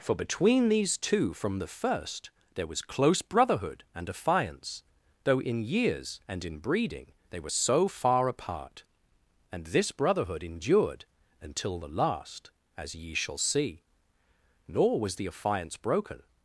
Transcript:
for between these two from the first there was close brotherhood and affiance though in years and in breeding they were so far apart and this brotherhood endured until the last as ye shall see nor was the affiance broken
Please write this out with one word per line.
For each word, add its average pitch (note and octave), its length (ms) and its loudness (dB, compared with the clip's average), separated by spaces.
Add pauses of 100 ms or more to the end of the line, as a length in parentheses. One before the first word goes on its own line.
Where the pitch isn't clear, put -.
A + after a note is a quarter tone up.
for A2 140 0
between A3+ 540 4
these G#3+ 280 2
two - 360 2
from G2 260 -2
the E2+ 80 -4
first - 640 -4 (240)
there F2+ 100 -2
was D#2+ 160 -6
close D3+ 400 2
brotherhood F3+ 640 0 (100)
and F2 140 -8
affiance G#2+ 720 -2 (440)
though C3 140 4
in A#2 220 -2
years A2+ 640 -2
and F#2 160 -6
in E2 140 -8
breeding B2 540 -2 (180)
they F2+ 100 -10
were D2+ 120 -8
so D#3+ 400 2
far B2+ 420 2
apart D#2+ 540 -8 (680)
and F2 140 -6
this C3 260 2
brotherhood C3+ 520 0
endured E2+ 640 2 (340)
until E2+ 380 -4
the E2 100 -8
last F#2 640 -2 (260)
as D2+ 160 -8
ye D#2+ 200 -10
shall D2 240 -4
see B2+ 460 0 (840)
nor D#3+ 320 2
was G2+ 160 0
the G2 120 -4
affiance F2+ 540 -2
broken F3 420 -2 (200)